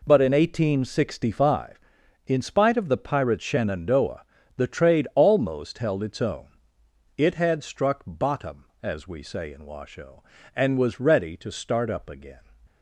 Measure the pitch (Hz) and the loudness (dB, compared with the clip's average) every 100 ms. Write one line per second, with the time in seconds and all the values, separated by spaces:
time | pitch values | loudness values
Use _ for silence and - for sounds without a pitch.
0 | - 147 131 143 170 - 156 139 123 - | 6 6 6 4 2 2 2 2 0 -2
1 | 143 - 120 - 143 101 58 - _ _ | -2 -2 -4 2 2 2 -4 -20 _ _
2 | _ _ - 131 - - 220 240 175 127 | _ _ -2 -2 0 2 4 2 0 -2
3 | - 143 127 104 - 131 107 92 85 135 | 0 0 0 0 0 -2 -2 -4 0 2
4 | 95 60 _ _ _ - 127 - 170 160 | 0 -6 _ _ _ -4 -4 2 4 4
5 | 123 135 170 214 98 76 76 - 117 98 | 2 4 6 4 0 -6 -10 -8 -6 -4
6 | 107 - 113 71 67 _ _ _ _ _ | -6 -4 -4 -4 -12 _ _ _ _ _
7 | _ - 156 175 170 160 - - 139 139 | _ 0 0 2 0 0 -6 -2 -2 -2
8 | - 80 139 147 82 71 _ _ 107 78 | -10 -4 -4 -2 -8 -14 _ _ -8 -8
9 | 92 80 - 98 80 69 73 73 69 - | -10 -14 -10 -8 -8 -12 -14 -14 -14 -16
10 | 67 67 _ - - - 135 131 123 - | -18 -20 _ -20 -12 -2 0 2 0 2
11 | 131 151 82 85 110 - - 117 117 85 | 2 2 2 -10 -12 -12 -4 -2 -2 -6
12 | - 71 69 67 _ - - _ | -8 -16 -18 -20 _ -20 -20 _